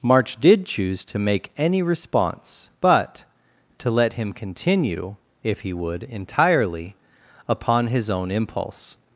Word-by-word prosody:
March 130 +1 +4
did 195 -3 +7
choose 95 - -3
to 105 - -5
make 105 -1 -1
any 170 +6 +2
response, 175 -2 -2
but - - +3 0.5
to 120 - -2
let 115 0 +3
him 110 -4 -5
continue, 115 - -2 0.3
if 110 -2 -2
he 95 - -6
would, 85 -1 -5
entirely 95 -4 +1 0.5
upon 120 0 +1
his 115 -2 -1
own 90 -2 -2
impulse. 110 +1 -5
110 Hz, 130 wpm, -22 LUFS, 95-125 Hz, 0.5 s, did